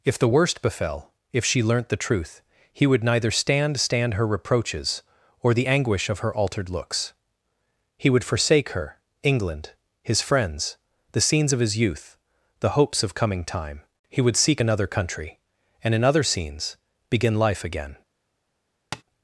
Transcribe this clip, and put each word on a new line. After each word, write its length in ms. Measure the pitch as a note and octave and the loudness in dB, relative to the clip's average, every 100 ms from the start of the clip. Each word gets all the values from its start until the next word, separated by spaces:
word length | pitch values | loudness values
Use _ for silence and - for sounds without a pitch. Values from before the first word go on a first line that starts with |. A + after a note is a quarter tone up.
If 140 | - - | -2 2
the 120 | B2 | 4
worst 340 | C3+ F3 - | 4 2 0
befell; 500 | - - E2+ D2+ - _ _ | -4 -2 -6 -6 -14 _ _
if 100 | B2 | -4
she 180 | - C3+ | 0 0
learnt 280 | A2 A#2+ A#2 | 2 0 0
the 80 | G#2+ | -6
truth, 420 | - G#2+ E2 - _ _ _ | 0 -2 -2 -14 _ _ _
he 140 | - C#3+ | 0 4
would 180 | B2+ | 4
neither 260 | A#2 A#2+ A2 | 2 2 2
stand 480 | - - C#3 D3 C#3+ | 0 0 0 0 -2
stand 320 | - A#2+ A#2+ | -2 0 0
her 120 | G#2 A2 | 0 0
reproaches, 760 | G2+ - B2 - D#2 C#2+ - _ _ _ _ | -2 0 0 0 -6 -6 -8 _ _ _ _
or 120 | A#2+ | 2
the 140 | A#2 B2+ | 2 2
anguish 420 | C#3 B2 G2 - | 0 2 0 -2
of 120 | G2+ | -4
her 120 | A2+ | -4
altered 380 | G#2+ G2 - F2+ | -2 -2 -4 -6
looks. 440 | F2+ - - - _ _ _ _ _ _ _ _ _ | -8 -6 -8 -8 _ _ _ _ _ _ _ _ _
He 120 | C#3+ | 2
would 160 | B2 | 2
forsake 460 | - A#2+ - D#3 - | 2 -2 4 2 2
her, 300 | - D2+ - _ _ | -8 -8 -14 _ _
England, 480 | D3 C3 F#2 D2+ - _ _ _ | 0 0 0 -6 -12 _ _ _
his 180 | - A2 | -2 -2
friends, 560 | - C#3 G2 D2 - - _ _ _ | 2 0 0 -4 -8 -10 _ _ _
the 80 | A2+ | -2
scenes 320 | - D3+ D3+ | 2 2 2
of 60 | C3 | 0
his 180 | A#2 G#2 | 0 2
youth, 400 | A2 D2+ - _ _ _ _ _ | 0 -2 -14 _ _ _ _ _
the 160 | G#2+ C#3+ | -2 2
hopes 260 | C#3+ - | 0 0
of 140 | G2+ - | -4 -2
coming 280 | A2+ F#2+ | -2 -2
time, 360 | E2+ F#2 D2+ D2 _ _ _ | -6 -8 -8 -14 _ _ _
he 140 | - | 0
would 140 | B2 A2+ | 2 2
seek 260 | - D3 | 2 2
another 260 | A2+ G#2+ F#2+ | 2 2 0
country, 540 | - F2+ - D2+ - _ _ _ _ | -2 -4 -6 -12 -16 _ _ _ _
and 120 | A2+ | 0
in 100 | A2+ | 2
other 200 | B2+ D#3 | 4 4
scenes 520 | C3+ - D2+ D2 - - _ _ _ | 0 -2 -6 -8 -10 -12 _ _ _
begin 280 | A#2 A#2 G#2+ | 0 2 2
life 280 | A2 F#2+ | 2 0
again. 320 | F2 D#2+ C#2+ D2 _ _ _ _ _ _ _ _ _ - _ _ | -6 -8 -10 -16 _ _ _ _ _ _ _ _ _ -16 _ _